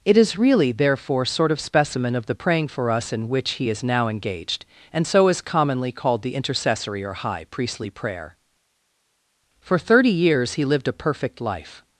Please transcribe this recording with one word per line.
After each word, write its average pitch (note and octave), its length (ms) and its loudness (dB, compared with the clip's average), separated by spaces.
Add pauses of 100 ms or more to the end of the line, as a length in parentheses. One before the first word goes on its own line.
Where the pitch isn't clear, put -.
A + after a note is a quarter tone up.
It G3+ 140 6
is A3 200 4
really, G#3+ 340 4
therefore, C3 540 0
sort D#3+ 260 0
of D3+ 80 -2
specimen B2 560 0
of A#2+ 100 -4
the B2+ 80 -6
praying D#3+ 380 -2
for B2 200 -4
us A#2 220 -2
in A2+ 160 -4
which C3 240 -2
He B2+ 180 -4
is G#2+ 140 -4
now B2 260 0
engaged, G2+ 560 -8 (280)
and E3 160 -2
so F#3+ 220 4
is F3+ 120 2
commonly C3+ 500 0
called A#2+ 320 -2
the B2+ 120 -6
intercessory A2+ 680 -2
or G2 120 -6
high F#2 360 -6
priestly A2+ 400 -6
prayer. F2 460 -10 (1200)
For - 200 -2
thirty B3 320 6
years D#3+ 440 2
He D3 120 0
lived C#3 200 0
a B2+ 60 0
perfect - 480 -4
life. F#2+ 420 -8 (180)